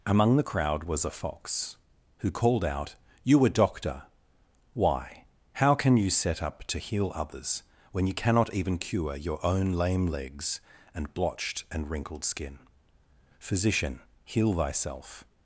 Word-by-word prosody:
Among 105 Hz, +4 st, +6 dB
the 150 Hz, -, +3 dB
crowd 75 Hz, -1 st, -1 dB
was 80 Hz, -4 st, -1 dB
a -, -, -3 dB
Fox, -, -, -5 dB, 0.4 s
who -, -, -1 dB
called 120 Hz, -2 st, +3 dB
out, 70 Hz, 0 st, -4 dB, 0.3 s
"You 135 Hz, +1 st, +8 dB
a 115 Hz, -, +4 dB
doctor! -, -, +1 dB, 0.7 s
Why, -, -, 0 dB, 0.3 s
how 140 Hz, +1 st, +6 dB
can 130 Hz, -2 st, +5 dB
you 100 Hz, -5 st, +4 dB
set -, -, +2 dB
up -, -, -6 dB
to -, -, -2 dB
heal 100 Hz, -3 st, -2 dB
others 75 Hz, -1 st, -4 dB, 0.3 s
when 90 Hz, +1 st, 0 dB
you 95 Hz, -, -2 dB
cannot 115 Hz, -1 st, +3 dB
even 95 Hz, -3 st, -1 dB
cure 75 Hz, -5 st, -3 dB
your 75 Hz, +2 st, -5 dB
own 95 Hz, +1 st, +2 dB
lame 90 Hz, +1 st, +1 dB
legs 70 Hz, -1 st, -4 dB, 0.4 s
and 75 Hz, -1 st, -7 dB
blotched -, -, -2 dB
and 75 Hz, -1 st, -5 dB
wrinkled 75 Hz, -2 st, -6 dB
skin?" 70 Hz, -1 st, -3 dB, 0.8 s
Physician, 100 Hz, -1 st, 0 dB, 0.2 s
heal 110 Hz, -3 st, +2 dB
thyself. 80 Hz, -5 st, -3 dB
90 Hz, 150 wpm, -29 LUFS, 75-110 Hz, 0.8 s, You